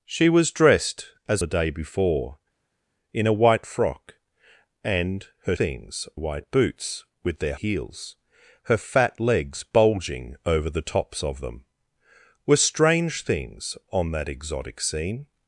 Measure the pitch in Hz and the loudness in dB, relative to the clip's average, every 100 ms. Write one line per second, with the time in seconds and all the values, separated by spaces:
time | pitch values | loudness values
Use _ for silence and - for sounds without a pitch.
0 | _ - 165 170 160 - 156 95 - - | _ 2 4 4 2 6 6 6 2 -10
1 | - _ - 107 82 87 82 76 78 - | -18 _ -4 -2 0 0 -2 -4 -8 -2
2 | 92 73 62 - _ _ _ _ _ _ | 0 0 -4 -14 _ _ _ _ _ _
3 | _ 113 110 107 113 113 - - 98 - | _ -2 0 4 4 4 -2 -2 -2 -2
4 | - _ _ _ _ _ _ _ 113 92 | -16 _ _ _ _ _ _ _ -2 0
5 | 90 95 - _ - 87 85 62 53 - | 0 -4 -10 _ -4 -2 -2 -4 -12 -14
6 | - - 78 73 - 135 107 - - - | -14 -8 -6 -6 -2 0 0 -2 -12 -14
7 | _ _ 90 78 76 69 107 95 58 - | _ _ -8 -4 -6 -4 -4 -6 -6 -14
8 | - - _ _ _ _ - 113 - 135 | -18 -20 _ _ _ _ -2 -2 2 2
9 | 120 - 117 107 71 - - 113 110 104 | 2 0 0 0 -2 -10 0 4 4 2
10 | - 64 62 - - 80 80 80 - 98 | -6 -8 -10 -8 -2 0 0 -4 -2 -4
11 | - - 76 69 65 58 _ _ _ _ | -4 -6 -8 -6 -12 -12 _ _ _ _
12 | _ _ _ _ - 147 - - 156 165 | _ _ _ _ 2 4 4 2 4 4
13 | 165 - - 87 60 - - - _ 95 | -2 -6 -4 -4 -4 -12 -14 -14 _ -2
14 | 82 80 76 67 76 71 69 - - 78 | -2 -4 -6 -10 -8 -8 -8 -8 -6 -4
15 | 82 120 147 _ | -6 -8 -12 _